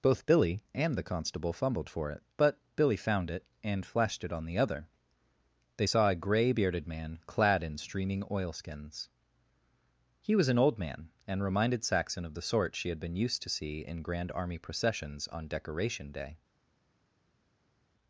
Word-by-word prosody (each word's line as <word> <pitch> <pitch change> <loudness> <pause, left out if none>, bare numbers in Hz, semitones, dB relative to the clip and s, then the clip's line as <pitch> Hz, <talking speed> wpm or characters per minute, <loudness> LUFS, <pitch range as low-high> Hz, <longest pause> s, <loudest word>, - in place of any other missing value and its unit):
Both 130 -1 +4
Billy 110 - +5
and 150 +1 +1
the - - -2
constable 85 0 -3
fumbled 130 +3 -1
for 75 -2 -4
it, 75 - -10
but 150 -1 +5 0.2
Billy 145 -9 +5
found 100 -6 0
it 85 +2 -6 0.2
and 100 -4 -2
flashed 115 -3 0
it - - -5
on 80 -1 -5
the 85 +4 -5
other. 85 - +1 0.9
They 105 - +2
saw 105 0 +6
a 95 - +4
gray 110 +8 +3
bearded 90 -9 +1
man 80 -1 -8
clad 100 -5 +4
in 75 -2 -7
streaming 95 +4 -3
oilskins. 80 -5 -6 1.1
He 215 - +2
was 180 -9 +5
an 125 -2 +4
old 130 -1 +6
man, 80 -2 -7 0.2
and 95 0 -2
reminded 110 +5 +2
Saxon 90 -5 +1
of 80 - -12
the - - -8
sort - - +1
she - - -2
had 85 -2 -4
been 85 +1 -6
used 120 +4 0
to - - -6
see 75 0 -3
in 85 -1 -8
Grand 85 +2 -4
Army 90 -2 -4
processions 75 -2 -2
on 80 -2 -9
Decoration 70 -1 -4
Day. 75 +3 -9
90 Hz, 170 wpm, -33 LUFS, 80-110 Hz, 1.1 s, saw